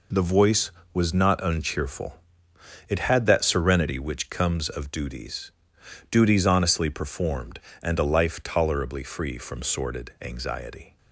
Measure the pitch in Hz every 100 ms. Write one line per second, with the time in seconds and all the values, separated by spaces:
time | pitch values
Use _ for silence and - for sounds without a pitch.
0 | _ 95 87 95 104 107 - - _ 92
1 | 85 92 95 - 90 80 76 - 67 -
2 | 50 - _ _ _ _ - - - 101
3 | - 127 107 101 - 90 85 90 73 65
4 | 73 71 - - 87 82 78 - 71 78
5 | 71 65 53 - - _ _ _ - -
6 | _ 117 110 104 95 92 90 - 80 -
7 | - - 87 67 58 - - - 85 82
8 | 73 80 85 - - 85 80 71 64 69
9 | 69 - 73 62 - 64 65 - 65 62
10 | 60 _ 62 60 64 62 60 - - _
11 | _